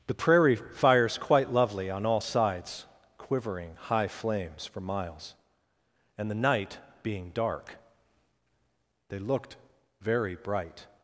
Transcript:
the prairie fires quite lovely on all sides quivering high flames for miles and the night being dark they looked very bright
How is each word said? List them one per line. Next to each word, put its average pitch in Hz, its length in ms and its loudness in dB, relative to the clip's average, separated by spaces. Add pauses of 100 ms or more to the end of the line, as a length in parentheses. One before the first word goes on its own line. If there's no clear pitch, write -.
the - 80 -4
prairie 160 400 6
fires 123 600 4
quite 135 360 2
lovely 104 360 0
on 98 160 -4
all 110 160 2
sides 101 680 -2 (320)
quivering 92 580 -6
high 110 320 0
flames 95 580 -6
for - 140 -12
miles 92 560 -8 (840)
and 107 140 -6
the 104 40 -4
night 113 440 0 (240)
being 92 280 -6
dark 104 460 -4 (1300)
they 98 100 -8
looked 123 380 -4 (440)
very 107 340 -2
bright 92 520 -8 (160)